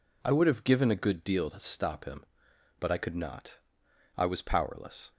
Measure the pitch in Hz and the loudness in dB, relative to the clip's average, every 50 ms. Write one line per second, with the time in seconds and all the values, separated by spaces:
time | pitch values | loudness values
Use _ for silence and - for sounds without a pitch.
0 | _ _ _ _ _ 127 139 151 170 165 127 - - - 131 127 139 120 107 92 | _ _ _ _ _ 2 4 4 4 4 4 2 4 4 4 6 6 2 2 2
1 | - 104 95 82 - - 95 92 82 73 - - - - - - - 80 76 - | 2 0 0 0 -2 0 0 0 0 -2 -6 -6 -4 -4 -2 0 -2 -4 -4 -6
2 | - 69 67 71 - _ _ _ _ _ _ _ _ _ _ _ - 82 87 87 | -10 -12 -12 -12 -16 _ _ _ _ _ _ _ _ _ _ _ -2 -2 -2 -2
3 | - - 82 87 82 71 58 - _ - - _ _ _ _ _ _ _ _ _ | -4 -6 -4 -4 -6 -6 -8 -12 _ -18 -20 _ _ _ _ _ _ _ _ _
4 | _ _ _ - 92 90 90 - - - - 87 76 - - 50 - - - - | _ _ _ -2 0 0 0 -2 -2 2 2 2 2 0 -6 -12 -14 -14 -14 -16
5 | - - _ | -16 -16 _